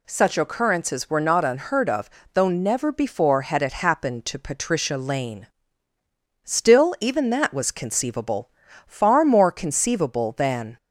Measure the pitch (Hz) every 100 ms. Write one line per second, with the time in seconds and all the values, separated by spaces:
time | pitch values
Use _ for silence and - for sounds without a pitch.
0 | - - 190 - - - 233 175 - 131
1 | - 156 156 175 147 127 - 277 208 107
2 | - - _ 190 190 175 190 254 302 285
3 | 285 - 156 135 135 143 135 - 180 160
4 | 135 120 - 139 - 139 - 160 - 139
5 | 131 139 123 104 101 _ _ _ _ _
6 | _ _ _ _ - - 226 240 330 -
7 | 226 277 247 247 302 139 123 - 120 -
8 | 123 117 113 104 - _ _ - _ -
9 | 208 269 320 220 185 - 160 - - 240
10 | 143 120 113 117 139 123 113 117 _